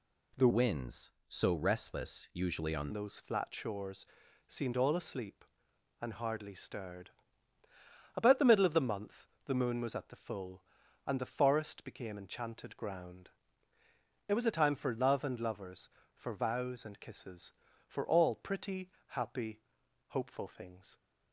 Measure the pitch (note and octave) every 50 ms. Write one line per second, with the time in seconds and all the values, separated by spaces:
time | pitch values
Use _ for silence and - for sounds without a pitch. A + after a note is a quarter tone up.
0 | _ _ _ _ _ _ - - C3 A#2+ G2 A2+ B2+ A#2 E2+ C#2+ B1+ A#1 - -
1 | - - _ _ _ _ - - - G2 F2 D#2 D2+ F#2+ A2 A2+ - - - C#2+
2 | B1+ - - - - - _ E2+ F#2 F2+ E2+ - D#2+ D#2 D#2+ D2 D2 D2 G#2 G#2
3 | G#2 G2+ - - _ - A2+ G#2 - - - - - A#2 G#2 G2+ G2 G2 G2 -
4 | - _ - - - - _ _ _ _ - - C#3 B2 A#2+ B2+ B2+ C#3+ D#3+ F3
5 | - - - C3 A2+ F#2+ - _ - _ _ _ _ _ _ _ _ _ _ _
6 | A#2+ A#2 G#2 - A#2+ A2+ A2+ G#2+ G#2+ G2+ F#2+ - - - - G#2 F#2+ F2+ F2+ F2+
7 | F2+ - _ _ _ _ _ _ _ _ _ _ _ _ _ - - - - -
8 | - - _ - - A#3+ C4+ - D4 B3 A3+ G3 G3 E3+ D3+ E3 C3+ A#2+ G#2 G2
9 | G#2+ - - - - _ _ _ _ - C3 B2+ B2+ B2 A#2+ A#2+ A#2+ A#2 - G2+
10 | - _ - - - - A2+ G2 F#2+ F#2 F#2 F2+ _ _ _ _ _ _ _ _
11 | _ C#3+ C#3 B2 G#2+ - - - D3+ C3+ C#3+ D3+ D#3 - - - _ - - -
12 | B2+ A2 G#2 G#2 G2+ F#2+ - - A#2+ A2+ A2+ - - A2+ - - A#2 G#2 F#2+ F#2
13 | F2+ F2+ F2+ F#2 F2+ - _ _ _ _ _ _ _ _ _ _ _ _ _ _
14 | _ _ _ _ _ - G3+ A3+ A3+ A#3 - D#3+ D#3 D3 D3 - - C3+ A#2+ A2+
15 | B2+ C3+ C#3 C3+ D3 C3+ B2+ A2+ A#2 A2+ G#2+ G2 G2 F#2 F#2 - - - _ -
16 | _ _ _ _ - B2 G#2+ F#2 B2 A2+ A#2 B2+ B2+ B2+ B2+ A#2+ - G#2+ G2+ -
17 | - - G#2 - - G2 F2+ F2 - - _ _ _ _ _ _ _ _ - C#3
18 | - - D#3+ E3+ E3+ C3+ A2 - - - G3 F#3 - - F#3+ F#3 F#3 F3+ _ _
19 | _ _ - C3+ A#2 - _ C3 A2+ A2 G#2+ _ _ _ _ _ _ _ _ _
20 | _ _ - C3+ B2+ - - - G2+ F#2+ - - G2 F2+ F2+ F#2+ - - - _
21 | _ _ _ _ _ _